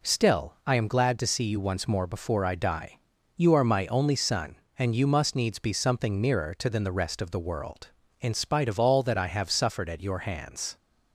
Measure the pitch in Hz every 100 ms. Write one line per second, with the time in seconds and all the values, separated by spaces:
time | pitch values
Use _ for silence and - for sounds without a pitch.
0 | - - 214 92 - _ - 127 113 127
1 | 123 120 120 - 113 104 98 95 - 101
2 | 90 101 - 110 92 90 95 80 - -
3 | _ _ _ - 170 156 120 101 95 123
4 | 147 135 - 101 76 - _ - 123 117
5 | 139 143 147 131 117 - 113 98 131 123
6 | 110 98 123 110 78 - 127 110 98 90
7 | 85 - 90 92 85 78 - - - _
8 | _ _ 120 110 - 147 123 104 120 135
9 | 123 104 90 101 95 - 117 - 87 82
10 | 98 92 - 92 62 - - - _ _
11 | _